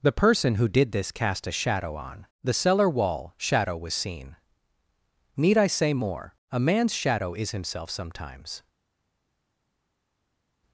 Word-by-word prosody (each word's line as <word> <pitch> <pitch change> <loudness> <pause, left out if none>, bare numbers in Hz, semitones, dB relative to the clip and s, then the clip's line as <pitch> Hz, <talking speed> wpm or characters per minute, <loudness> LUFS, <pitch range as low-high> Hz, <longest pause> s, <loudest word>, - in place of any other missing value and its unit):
The 145 - +5
person 200 - +4
who 120 +3 +3
did 130 +2 +3
this 100 -3 -2
cast - - -3
a - - -5
shadow - - -2
on - - -13 0.2
the 125 -2 0
cellar 190 +2 +4
wall, 90 - -2
shadow 90 -2 0
was 85 0 -6
seen. 80 -9 -5 1.0
Need 180 +10 +4
I 210 -2 +6
say 155 -4 +1
more? 105 - -5 0.2
A 125 - -1
man's 210 - +2
shadow 105 - -1
is 110 -1 -4
himself 90 -4 -7
sometimes." 80 -5 -10
115 Hz, 140 wpm, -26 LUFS, -, 1.0 s, I